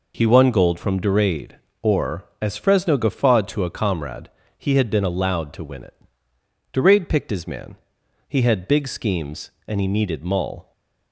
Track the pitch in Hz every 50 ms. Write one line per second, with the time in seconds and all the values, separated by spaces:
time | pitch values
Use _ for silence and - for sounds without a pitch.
0 | _ _ _ - 117 110 117 127 131 131 110 107 90 87 85 87 - 104 95 95
1 | 90 101 95 104 104 98 85 73 62 - - _ _ _ _ _ - 110 101 87
2 | 71 65 78 95 - _ _ _ 110 104 - - - 196 202 190 175 - 151 127
3 | 110 104 - - - - 123 113 101 - - 104 92 87 - - - 101 95 82
4 | 73 67 58 58 90 - _ _ _ _ _ _ - 143 139 135 127 110 104 104
5 | 101 90 87 92 92 95 92 85 78 73 - - 80 69 71 65 55 50 _ _
6 | _ _ _ _ _ _ _ _ _ _ _ _ _ _ - 131 135 185 202 208
7 | 170 - - 143 - - 107 90 82 - 71 55 50 50 - _ _ _ _ _
8 | _ _ _ _ _ _ - 135 120 123 110 95 92 - 143 151 143 131 - -
9 | - 110 92 85 76 71 76 - - - _ _ _ - 110 101 98 95 98 107
10 | 107 87 82 69 76 90 98 95 76 52 - - - _ _ _ _ _ _ _
11 | _ _